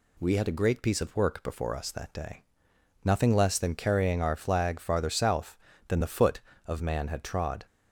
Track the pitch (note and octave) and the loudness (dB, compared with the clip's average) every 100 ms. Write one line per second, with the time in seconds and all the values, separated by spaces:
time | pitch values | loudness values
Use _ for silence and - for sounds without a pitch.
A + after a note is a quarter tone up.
0 | _ _ F2 G2+ G2+ E2 G#2+ B2+ A2+ G2+ | _ _ 0 2 0 0 0 2 -2 -2
1 | E2 - F#2+ - - - A#1 B1+ - - | -2 0 0 0 -10 -6 -6 -4 -8 -10
2 | - - D2+ D2 _ _ _ _ _ _ | -10 -10 -12 -14 _ _ _ _ _ _
3 | F#2+ G2 A#2+ G#2 G2 - F2+ E2 G#2 G2+ | 0 2 4 4 4 2 -2 -2 0 2
4 | F#2 F2 D#2+ D#2 - F#2 F2 E2 - E2+ | 2 2 0 -2 0 0 0 -4 -2 0
5 | D#2+ - A2+ E2 - - - - - F2 | 0 0 0 0 -4 -20 -20 -20 -2 0
6 | E2 - A#2 - - - - D#2+ E2 D#2 | 0 4 2 2 -18 -18 -8 -4 -2 -2
7 | D2 D#2 - F#2+ D#2+ C2 - _ _ | -4 -6 -6 -4 -4 -6 -12 _ _